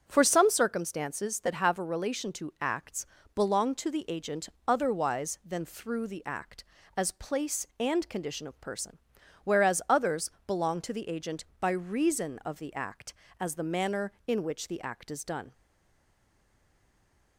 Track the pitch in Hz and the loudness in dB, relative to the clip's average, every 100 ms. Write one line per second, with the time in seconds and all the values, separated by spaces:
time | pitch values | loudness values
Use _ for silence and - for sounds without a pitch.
0 | _ - 269 330 415 - 226 180 170 160 | _ 6 8 8 8 6 2 2 -4 -2
1 | 147 - 214 214 180 170 185 180 170 170 | -4 -2 -4 -2 -2 2 2 2 -2 -2
2 | 196 254 208 - 156 _ 143 110 - - | -2 -4 -6 -6 -10 _ -2 -2 -6 -12
3 | - - - - 196 196 240 262 330 302 | -12 -20 -8 -2 2 4 2 0 -4 -4
4 | - 165 165 156 - _ - 240 277 185 | -4 -6 -6 -8 -8 _ 0 2 2 2
5 | 147 127 156 - 165 175 160 - 226 233 | 2 0 -4 -8 -6 -6 -6 -10 -6 -4
6 | 226 190 - 120 - - - - - - | -4 -8 -8 -8 -10 -18 -20 -20 -8 -2
7 | 185 - - 277 294 - - - 247 339 | -2 -4 -4 -2 -2 -4 -8 -2 0 2
8 | - 202 151 - 151 - - 107 - - | 0 -4 -6 -6 -10 -10 -10 -8 -8 -12
9 | _ - - - - 202 190 180 - 285 | _ -20 -20 -10 2 6 6 4 4 4
10 | 226 156 - _ - 185 165 170 - 220 | 4 -2 -4 _ -4 0 0 0 -4 -6
11 | 190 165 165 160 - _ 185 180 175 226 | -6 -6 -6 -8 -10 _ 0 0 -2 2
12 | 320 294 165 127 - 151 156 135 107 - | 2 2 -4 -6 -8 -8 -8 -6 -6 -8
13 | - - - - 180 156 160 175 190 202 | -18 -18 -20 -6 -4 -2 -2 0 0 0
14 | 202 _ - 226 160 151 - 175 127 120 | -4 _ -2 0 0 -4 -6 -6 -6 -10
15 | - 147 - 156 120 _ _ _ _ _ | -10 -10 -6 -6 -8 _ _ _ _ _
16 | _ _ _ _ _ _ _ _ _ _ | _ _ _ _ _ _ _ _ _ _
17 | _ _ _ | _ _ _